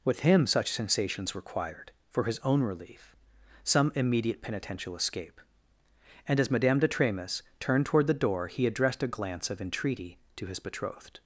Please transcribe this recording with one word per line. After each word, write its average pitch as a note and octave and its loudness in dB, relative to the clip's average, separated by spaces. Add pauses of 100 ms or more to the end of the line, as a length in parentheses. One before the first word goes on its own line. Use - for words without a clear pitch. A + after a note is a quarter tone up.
With B2+ 0
him E3+ 6
such - 0
sensations G2+ -2
required, E2+ -6 (180)
for B2 0
his A2+ -2
own C#3 2
relief, F2+ -8 (480)
some D3 4
immediate A#2+ 0
penitential F#2+ -8
escape, - -6 (880)
and C#3 2
as C3 2
Madame B2+ 4
de D#3 4
Treymes G2+ -2 (160)
turned C3+ 2
toward D3 4
the D#3 2
door G2 0
he B2+ -2
addressed B2 0
a C3 -2
glance G2 -6
of G2 -6
entreaty F#2 -4 (200)
to F#2+ -8
his F#2 -8
betrothed. - -10